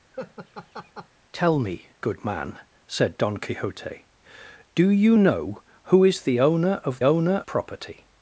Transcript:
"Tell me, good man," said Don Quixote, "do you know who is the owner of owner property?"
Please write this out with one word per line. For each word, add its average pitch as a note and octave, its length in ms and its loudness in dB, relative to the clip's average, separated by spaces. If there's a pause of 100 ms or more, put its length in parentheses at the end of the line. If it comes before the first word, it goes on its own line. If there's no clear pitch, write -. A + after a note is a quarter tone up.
(1300)
"Tell E3 260 0
me, G2 300 -6 (120)
good - 240 -6
man," F2 340 -8 (280)
said - 320 -2
Don G#2 180 -2
Quixote, - 680 -10 (680)
"do F3+ 140 4
you G#3 300 4
know G#2 460 2 (220)
who F#3+ 200 6
is F#3+ 160 2
the B2 180 0
owner E3 460 2
of B2+ 180 -4
owner E3 420 2
property?" - 680 -10 (140)